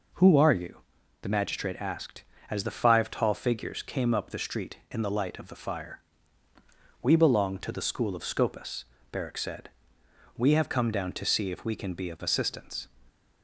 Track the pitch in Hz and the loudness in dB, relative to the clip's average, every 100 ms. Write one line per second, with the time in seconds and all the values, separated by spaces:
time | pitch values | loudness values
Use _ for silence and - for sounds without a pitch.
0 | _ - 190 147 156 95 87 - _ _ | _ 6 8 8 6 4 -2 -12 _ _
1 | _ _ 98 104 101 - 98 92 98 90 | _ _ -2 0 0 -2 -4 -4 -6 -6
2 | - - _ - - 104 104 - 117 113 | -10 -16 _ -20 -6 -4 -4 0 4 4
3 | 110 - 110 101 127 113 92 - - 139 | 2 0 0 0 0 -2 -4 -10 -6 -2
4 | 120 113 - 101 - 113 95 - _ 113 | 0 0 -2 -8 -6 -6 -6 -12 _ -4
5 | 107 104 95 - 92 98 - 85 80 - | -2 -2 -4 -6 -14 -10 -6 -6 -8 -16
6 | _ _ _ _ _ - _ _ _ _ | _ _ _ _ _ -20 _ _ _ _
7 | 127 160 160 110 98 95 - 101 - - | 4 6 6 6 2 -2 -6 -6 -6 -2
8 | 110 90 - - 123 - - - - _ | -2 -2 -4 0 0 -2 -12 -12 -14 _
9 | _ 98 82 - - 82 - _ _ _ | _ -6 -6 -6 -8 -10 -14 _ _ _
10 | _ _ - - 127 151 156 127 117 101 | _ _ -20 0 4 4 2 0 0 0
11 | 92 - 98 - 98 90 113 107 95 87 | -2 -4 -4 -2 -2 -4 -4 -4 -4 -4
12 | 87 82 87 - - - - - - - | -6 -6 -4 -2 -2 -6 -12 -14 -14 -20
13 | - _ _ _ | -20 _ _ _